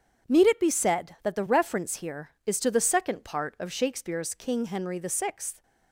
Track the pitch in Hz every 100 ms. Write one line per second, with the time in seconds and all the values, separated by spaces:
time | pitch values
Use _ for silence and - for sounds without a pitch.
0 | _ _ - 285 392 453 339 - 202 170
1 | 170 - 208 202 190 262 339 208 165 -
2 | 170 143 156 _ - 202 254 226 220 359
3 | 359 208 - 151 151 _ 180 - 262 -
4 | - 170 160 - - 240 226 190 180 180
5 | 175 - 392 - - - _ _ _